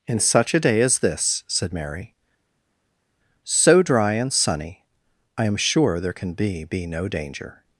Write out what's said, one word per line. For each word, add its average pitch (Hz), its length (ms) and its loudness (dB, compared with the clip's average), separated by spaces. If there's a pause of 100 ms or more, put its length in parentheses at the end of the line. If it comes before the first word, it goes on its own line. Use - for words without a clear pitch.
"In 117 120 -2
such - 340 2
a 165 60 2
day 120 220 2
as 123 180 2
this," - 460 -2
said 90 300 -4
Mary, 80 420 -8 (1300)
"so - 400 4
dry 107 300 2
and 123 200 -2
sunny, 80 540 -4 (500)
I 113 80 0
am 104 120 0
sure 92 440 0
there 90 100 -4
can 90 220 -8
be 92 320 -4
be 87 220 -6
no 82 200 -6
danger." 76 560 -8 (160)